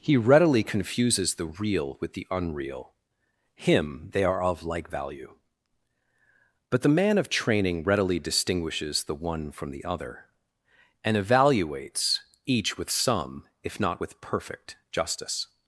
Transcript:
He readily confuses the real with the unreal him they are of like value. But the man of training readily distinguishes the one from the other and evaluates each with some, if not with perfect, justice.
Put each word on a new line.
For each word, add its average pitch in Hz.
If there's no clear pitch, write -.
He 143
readily 131
confuses 110
the 87
real 80
with 80
the 92
unreal 71
him 80
they 98
are 92
of 90
like 82
value. 69
But 123
the 143
man 196
of 143
training 95
readily 92
distinguishes 80
the 82
one 78
from 71
the 69
other 78
and 110
evaluates 101
each 117
with 87
some, 71
if -
not 92
with -
perfect, -
justice. -